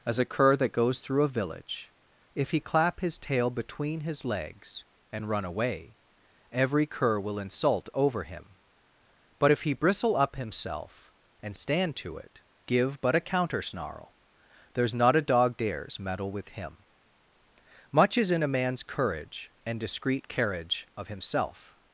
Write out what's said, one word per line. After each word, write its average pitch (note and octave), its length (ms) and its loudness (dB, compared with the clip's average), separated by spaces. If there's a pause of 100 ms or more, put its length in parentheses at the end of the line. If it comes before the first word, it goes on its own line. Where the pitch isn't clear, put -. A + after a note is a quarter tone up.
As A#2 140 0
a B2+ 80 2
cur C3+ 300 4
that C3 160 0
goes B2 280 2
through C#3 240 0
a C3+ 140 0
village, F2 560 -8 (400)
if C#3 160 -2
he D#3 100 0
clap E3 420 0
his F3 180 -2
tail B2+ 320 0
between D3 500 -6
his D3+ 240 -6
legs, - 580 -4 (280)
and A2 180 -6
run G#2 160 0
away, F#2 520 -4 (540)
every C3+ 360 2
cur A2 320 0
will G2+ 180 -4
insult G2+ 560 0
over C3+ 300 0
him: D#2+ 320 -14 (800)
but C#3+ 140 6
if C#3+ 140 4
he D3 100 2
bristle G3 420 2
up C#3 200 2
himself, - 760 -6 (300)
and G#2 120 -8
stand E3 440 0
to D#2 180 -8
it, - 240 -16 (260)
give B2+ 360 2
but B2+ 120 2
a E3+ 60 4
counter E3+ 420 -2
snarl, - 520 -10 (580)
there's A#2+ 220 0
not B2 240 6
a D3 100 0
dog B2 300 4
dares E2+ 420 -4
meddle F#2+ 320 -4
with G2 180 -8
him: D#2+ 360 -12 (1080)
much F3 240 6
is G3 160 2
in E3 100 2
a C#3 120 0
man's B2+ 300 -2
courage - 680 -4 (140)
and A#2 160 -4
discreet C3 480 -2
carriage F#2 680 -2
of G2+ 120 -10
himself. - 680 -4 (160)